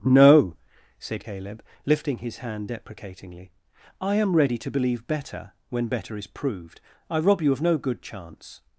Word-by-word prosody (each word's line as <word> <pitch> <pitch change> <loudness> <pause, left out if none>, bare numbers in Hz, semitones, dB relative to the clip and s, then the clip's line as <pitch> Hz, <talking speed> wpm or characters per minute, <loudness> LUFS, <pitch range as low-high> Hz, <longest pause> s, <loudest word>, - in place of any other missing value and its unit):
"No," 135 - +8 0.4
said - - -8
Caleb, 100 0 -10 0.2
lifting 150 -3 +1
his 120 -1 -8
hand 110 -4 -7
deprecatingly; 95 -6 -12 0.5
"I 200 +2 0
am 205 -4 +2
ready 135 -7 +3
to - - -7
believe 125 -3 -1
better, 150 -2 -6 0.2
when 120 -1 -2
better 110 -1 -5
is 100 -1 -8
proved. 95 - -7 0.3
I 160 - -1
rob 195 +3 +3
you 145 -3 +3
of 135 - -4
no 170 -1 +2
good 130 -3 -4
chance. 85 - -14
125 Hz, 165 wpm, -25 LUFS, 105-150 Hz, 0.5 s, No